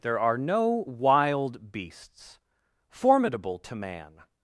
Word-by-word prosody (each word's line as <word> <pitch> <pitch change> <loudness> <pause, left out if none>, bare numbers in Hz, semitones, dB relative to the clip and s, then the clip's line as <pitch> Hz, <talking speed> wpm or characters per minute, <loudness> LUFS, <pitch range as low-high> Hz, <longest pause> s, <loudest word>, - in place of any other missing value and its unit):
There 115 0 -2
are 115 0 +1
no 225 - -1
wild 135 -3 +1
beasts, 90 -7 -15 0.5
formidable 240 - +1
to 120 - -15
man. 85 -6 -13
120 Hz, 110 wpm, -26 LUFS, 100-145 Hz, 0.5 s, are